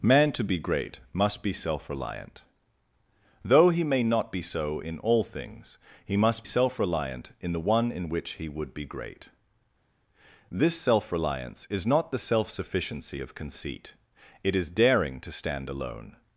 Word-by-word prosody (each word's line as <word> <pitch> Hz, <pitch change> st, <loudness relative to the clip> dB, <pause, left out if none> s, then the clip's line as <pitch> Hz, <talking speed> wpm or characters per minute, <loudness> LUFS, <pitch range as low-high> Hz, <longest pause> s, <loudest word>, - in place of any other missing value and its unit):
Man 145 Hz, +3 st, +7 dB
to 125 Hz, -, -1 dB
be 95 Hz, -3 st, 0 dB
great 80 Hz, -, -3 dB
must 100 Hz, +3 st, +1 dB
be 100 Hz, -, -1 dB
self 80 Hz, -5 st, -2 dB
reliant. 70 Hz, -2 st, -8 dB, 1.0 s
Though 170 Hz, +3 st, +9 dB
he 170 Hz, -1 st, +1 dB
may 135 Hz, -5 st, +2 dB
not 115 Hz, -1 st, +1 dB
be 90 Hz, -, -4 dB
so 75 Hz, -2 st, -2 dB
in 80 Hz, 0 st, -7 dB
all 115 Hz, 0 st, +3 dB
things, -, -, -12 dB, 0.3 s
he 100 Hz, -, -2 dB
must 115 Hz, +2 st, +3 dB
self 125 Hz, 0 st, +3 dB
reliant 70 Hz, -9 st, -3 dB
in 90 Hz, -, -5 dB
the 85 Hz, -, -2 dB
one 115 Hz, +7 st, +2 dB
in 90 Hz, -5 st, -6 dB
which 85 Hz, +1 st, -4 dB
he 80 Hz, 0 st, -8 dB
would 75 Hz, +1 st, -7 dB
be 75 Hz, -, -8 dB
great. -, -, -11 dB, 1.2 s
This 165 Hz, +2 st, +3 dB
self 110 Hz, -, +2 dB
reliance 70 Hz, -7 st, -3 dB
is 100 Hz, -4 st, -2 dB
not 155 Hz, +2 st, +2 dB
the 130 Hz, -, -1 dB
self 110 Hz, -2 st, +2 dB
sufficiency -, -, -4 dB
of -, -, -10 dB
conceit. -, -, -4 dB, 0.5 s
It 95 Hz, 0 st, 0 dB
is 90 Hz, -5 st, 0 dB
daring 110 Hz, -, +4 dB
to -, -, -9 dB
stand 70 Hz, -2 st, -3 dB
alone. 65 Hz, -2 st, -9 dB
95 Hz, 170 wpm, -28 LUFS, 75-115 Hz, 1.2 s, Though